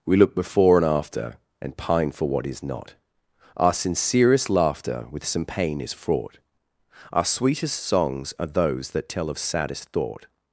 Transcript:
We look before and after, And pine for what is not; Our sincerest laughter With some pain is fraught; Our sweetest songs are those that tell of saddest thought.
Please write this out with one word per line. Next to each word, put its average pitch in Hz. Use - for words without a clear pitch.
We 92
look 98
before 90
and 85
after, 73
And -
pine 82
for 76
what 67
is 67
not; 65
Our 87
sincerest 123
laughter 71
With 73
some 82
pain 78
is 60
fraught; 64
Our 85
sweetest 143
songs 69
are 82
those 73
that -
tell 80
of 73
saddest 71
thought. -